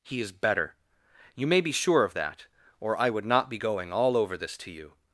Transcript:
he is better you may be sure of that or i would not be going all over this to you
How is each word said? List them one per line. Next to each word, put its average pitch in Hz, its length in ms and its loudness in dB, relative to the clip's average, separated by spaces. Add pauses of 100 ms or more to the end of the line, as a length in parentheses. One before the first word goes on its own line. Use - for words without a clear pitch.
he 127 180 -6
is 104 100 -6
better 95 440 0 (600)
you 131 120 -4
may 180 140 4
be 165 100 -4
sure 151 320 4
of 98 100 0
that 76 340 -6 (320)
or 107 200 -2
i 123 100 2
would 107 160 -2
not 123 240 2
be 120 80 -8
going 98 360 -4
all 123 240 2
over 95 200 0
this 82 220 -10
to - 120 -14
you 78 240 -16 (200)